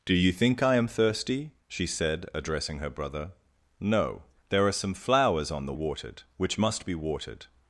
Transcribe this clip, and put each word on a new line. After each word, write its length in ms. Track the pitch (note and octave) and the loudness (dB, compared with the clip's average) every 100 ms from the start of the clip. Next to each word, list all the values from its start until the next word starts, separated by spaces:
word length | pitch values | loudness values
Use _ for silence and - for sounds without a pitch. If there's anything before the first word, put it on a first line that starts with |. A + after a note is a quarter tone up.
'Do 120 | - | 4
you 160 | F#2 F2+ | 4 4
think 320 | F2 A#2+ B2 | 4 2 4
I 140 | C3 B2 | 4 4
am 100 | A#2 | 2
thirsty?' 640 | - A2 G#2+ - C3 D3+ _ _ | 2 2 2 -2 -4 -6 _ _
she 180 | - | -4
said, 400 | F2 - D#2+ D#2+ F2+ | -2 0 0 -2 -4
addressing 460 | D#2 D2+ D#2 - D2 | -6 -4 -4 -4 -6
her 100 | D2 | -6
brother; 440 | C#2+ C#2+ D2 E2 - _ _ _ _ | -6 -6 -6 -10 -14 _ _ _ _
'no; 420 | G2+ G#2+ C#2 G1+ - _ _ | 0 2 0 -4 -16 _ _
there 160 | G2 | 2
are 120 | G2+ F#2+ | 2 2
some 160 | G2 | -4
flowers 580 | F#2 - C3 C3 E2 D2 | -4 2 4 4 2 -2
on 140 | D2+ | -4
the 80 | C#2 | -6
watered, 520 | C#2 D#2 C#2 A1+ - - - | -4 -4 -4 -10 -16 -20 -4
which 200 | F#2 - | -2 2
must 280 | A2 - | 0 0
be 100 | - | -6
watered. 520 | E2+ D#2 C#2+ - A1 - _ | -4 -2 -4 -6 -14 -18 _